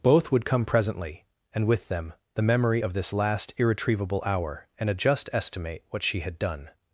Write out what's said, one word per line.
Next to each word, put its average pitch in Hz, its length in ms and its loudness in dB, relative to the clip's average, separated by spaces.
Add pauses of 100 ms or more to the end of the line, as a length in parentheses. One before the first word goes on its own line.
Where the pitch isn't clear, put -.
Both 151 280 6
would 123 140 2
come 120 200 0
presently, 92 600 0 (280)
and 110 140 0
with 113 200 2
them 82 260 -6 (220)
the 110 60 -2
memory 117 400 2
of 95 140 -4
this - 180 -2
last 104 460 -2
irretrievable 104 680 0
hour 87 420 -4 (100)
and 107 120 -2
a 101 40 0
just 135 400 0
estimate 82 560 -4
what 104 140 -6
she - 180 -2
had 85 180 -8
done. 78 300 -6 (240)